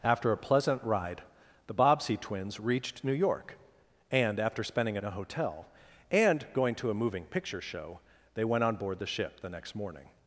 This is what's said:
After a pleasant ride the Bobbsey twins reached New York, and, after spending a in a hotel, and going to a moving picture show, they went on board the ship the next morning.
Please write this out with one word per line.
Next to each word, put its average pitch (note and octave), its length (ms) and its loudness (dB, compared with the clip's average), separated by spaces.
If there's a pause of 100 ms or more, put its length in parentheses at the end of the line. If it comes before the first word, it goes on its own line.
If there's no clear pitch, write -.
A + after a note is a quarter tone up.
After A#2 280 4
a G#2 60 4
pleasant C#3 460 2
ride F2+ 400 -2 (440)
the A2 60 -10
Bobbsey B2+ 460 4
twins G2+ 400 -6
reached B2 440 -2
New C3+ 100 2
York, D3+ 440 -2 (540)
and, A2+ 280 2
after A2 240 -2
spending A2+ 340 0
a G2 40 -2
in G2+ 60 -6
a G2+ 60 -4
hotel, F#2+ 540 -6 (460)
and F3 420 4
going B2 220 2
to B2 140 -2
a G#2+ 40 0
moving G2+ 300 -2
picture - 380 -6
show, E2+ 380 -10 (340)
they A2 100 -2
went A#2 200 2
on A2+ 120 2
board F#2+ 240 -4
the G2+ 60 -4
ship - 340 -6
the F#2 100 -10
next E2+ 240 -12
morning. E2 360 -10 (160)